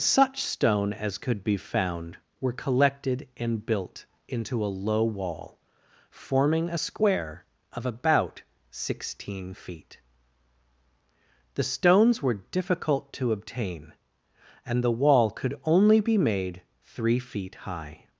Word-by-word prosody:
Such 270 Hz, 0 st, +5 dB
stone 105 Hz, -2 st, +1 dB
as 105 Hz, -3 st, -4 dB
could 120 Hz, -7 st, -3 dB
be 105 Hz, -1 st, +1 dB
found 85 Hz, -2 st, -3 dB, 0.2 s
were 130 Hz, -2 st, -1 dB
collected 135 Hz, +1 st, +1 dB
and 115 Hz, -2 st, -2 dB
built 105 Hz, -5 st, -3 dB, 0.2 s
into 115 Hz, -2 st, -3 dB
a -, -, -1 dB
low 105 Hz, +3 st, 0 dB
wall 95 Hz, -7 st, -4 dB, 0.5 s
forming 155 Hz, +5 st, +1 dB
a 170 Hz, -1 st, -3 dB
square 150 Hz, -, -1 dB, 0.3 s
of 120 Hz, +1 st, -7 dB
about 125 Hz, +7 st, +1 dB, 0.3 s
sixteen 95 Hz, +5 st, -6 dB
feet. 85 Hz, -4 st, -14 dB, 1.6 s
The -, -, 0 dB
stones 185 Hz, -, +5 dB
were 120 Hz, -7 st, 0 dB
difficult 160 Hz, -, -2 dB
to 125 Hz, -4 st, -1 dB
obtain, 100 Hz, -, -6 dB, 0.7 s
and 120 Hz, +1 st, 0 dB
the 120 Hz, -, +4 dB
wall 120 Hz, -2 st, +5 dB
could 130 Hz, -, -4 dB
only 205 Hz, +7 st, +6 dB
be 225 Hz, +1 st, +2 dB
made 95 Hz, -, 0 dB, 0.2 s
three 115 Hz, +1 st, 0 dB
feet 105 Hz, -7 st, -7 dB
high. 80 Hz, -3 st, -9 dB
120 Hz, 120 wpm, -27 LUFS, 100-140 Hz, 1.6 s, only